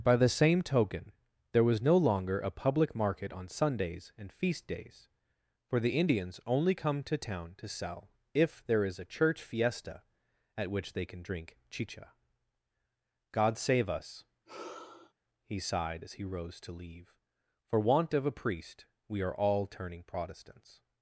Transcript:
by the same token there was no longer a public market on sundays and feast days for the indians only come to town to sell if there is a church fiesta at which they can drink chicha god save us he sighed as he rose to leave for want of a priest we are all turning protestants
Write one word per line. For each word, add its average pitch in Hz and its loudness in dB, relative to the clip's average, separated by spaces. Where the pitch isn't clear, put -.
by 123 8
the 123 6
same 170 6
token - 0
there 117 6
was 117 4
no 143 4
longer 98 2
a 98 -2
public 143 0
market 101 -2
on 92 -10
sundays 98 -2
and 98 -14
feast - -4
days - -12
for 123 2
the 117 2
indians 107 0
only 147 2
come 147 -2
to - -4
town 87 -6
to 110 -12
sell 90 -10
if 160 0
there 110 2
is 95 -2
a 92 -12
church - 0
fiesta - -2
at 98 -4
which 98 -4
they 92 -2
can 90 -14
drink 87 -8
chicha - -10
god 110 2
save 123 2
us - -8
he 101 -6
sighed 85 -4
as - -16
he 101 -10
rose 85 -8
to - -14
leave 87 -16
for 113 2
want 139 4
of 139 0
a 143 -2
priest - -6
we 101 -2
are 92 -2
all 101 2
turning 87 -10
protestants - -12